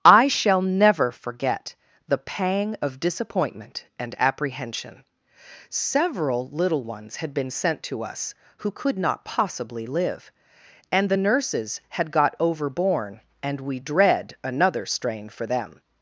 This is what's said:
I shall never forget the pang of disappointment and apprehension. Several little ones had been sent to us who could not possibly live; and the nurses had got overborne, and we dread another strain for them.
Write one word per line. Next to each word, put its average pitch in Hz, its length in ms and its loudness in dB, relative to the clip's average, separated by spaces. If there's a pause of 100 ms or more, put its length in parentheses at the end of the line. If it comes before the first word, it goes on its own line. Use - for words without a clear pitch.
I 214 240 10
shall 196 340 2
never 185 500 4
forget 123 640 -4 (320)
the 139 100 2
pang 202 640 -2
of 135 180 -4
disappointment 160 840 -4 (140)
and 120 180 -8
apprehension. 127 880 -2 (680)
Several 160 800 -2
little 156 340 0
ones 107 340 -10
had 147 160 -8
been 131 180 -2
sent - 320 -2
to 113 200 -6
us - 300 -8 (240)
who 208 140 -4
could 262 260 -2
not 160 280 -2
possibly 120 600 -4
live; 139 460 -4 (600)
and 196 160 2
the 190 100 2
nurses 196 760 -2
had 160 220 -4
got 147 280 2
overborne, 151 840 -2 (220)
and 143 180 -4
we 135 180 -4
dread 147 640 2
another 131 420 0
strain 107 440 -6
for - 160 -8
them. 107 360 -4 (200)